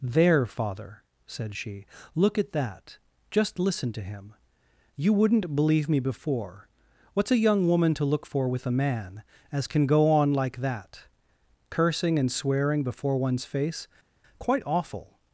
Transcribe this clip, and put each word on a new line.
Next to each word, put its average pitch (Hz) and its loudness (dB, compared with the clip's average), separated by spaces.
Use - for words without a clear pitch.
"There, 143 4
father," 104 -8
said 110 -8
she, 101 -12
"look 202 2
at 202 -2
that! 120 -6
just 208 0
listen 180 -2
to 104 -8
him! 101 -12
You 170 0
wouldn't 202 2
believe 156 2
me 147 4
before. 120 -6
What's 202 -2
a 247 4
young 208 4
woman 170 4
to 147 -2
look 147 -2
for 131 -2
with 127 -4
a 123 -2
man 117 -2
as 139 -4
can 147 2
go 151 4
on 147 4
like 131 -2
that? 123 -8
cursing 165 0
and 127 2
swearing 143 0
before 135 -2
one's 127 -2
face, 147 -6
quite 262 -2
awful!" 156 -6